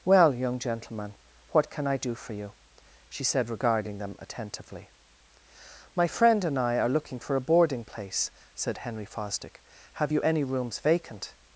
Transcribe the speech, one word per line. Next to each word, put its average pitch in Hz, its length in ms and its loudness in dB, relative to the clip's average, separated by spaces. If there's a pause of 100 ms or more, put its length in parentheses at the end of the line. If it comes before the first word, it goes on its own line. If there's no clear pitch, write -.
"Well, 180 300 8
young 123 240 -2
gentleman, 110 580 -6 (340)
what 151 200 2
can 143 160 -6
I 139 120 0
do 123 180 -4
for - 180 -12
you?" 104 220 -10 (520)
she - 160 -10
said, 123 280 0
regarding 107 480 0
them 98 220 -8
attentively. 101 720 -12 (1000)
"My 175 140 2
friend 226 380 4
and 139 120 0
I 120 200 2
are 117 120 2
looking 135 300 -2
for - 160 -2
a 131 60 2
boarding 147 420 4
place," - 480 -6 (240)
said - 220 -4
Henry 110 280 -8
Fosdick. - 560 -10 (320)
"Have 151 200 -2
you 151 100 2
any 156 240 2
rooms 127 360 -4
vacant?" 156 540 -2 (220)